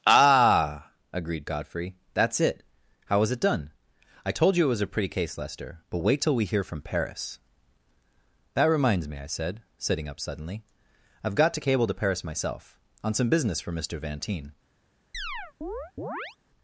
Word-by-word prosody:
"Ah!" 120 - +7 0.2
agreed 80 -4 -4
Godfrey. 85 +4 -5 0.2
"That's - - +3
it! - - +2 0.4
How 100 - +3
was 110 - +4
it 125 -1 -2
done? 75 -9 +1 0.6
I - - +1
told 190 -2 +4
you 175 - +6
it 145 - +3
was 120 -4 0
a 105 - +1
pretty 105 -3 -1
case, 90 -3 -3
Lester. 85 -1 -9
But 90 - -2
wait 135 - +3
till 150 - +4
we 115 -4 +2
hear 100 +1 0
from 85 -6 -9
Paris." - - -4 1.2
"That - - +5
reminds 130 - +3
me," 75 -1 -9
I 70 - -10
said, 90 +8 -4 0.2
sitting 75 -1 -1
up 70 - -12
suddenly, 80 +9 -7 0.6
"I've 100 - -2
got 160 +6 +5
to 155 - -3
cable 135 -4 +3
to 95 - -2
Paris 95 -2 -1
myself, 80 -2 -5 0.2
on 110 0 0
some 120 +1 +2
business 115 - +2
for 85 - -7
Mister 80 0 -4
Vantine." 75 0 -6
95 Hz, 165 wpm, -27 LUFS, 80-120 Hz, 1.2 s, Ah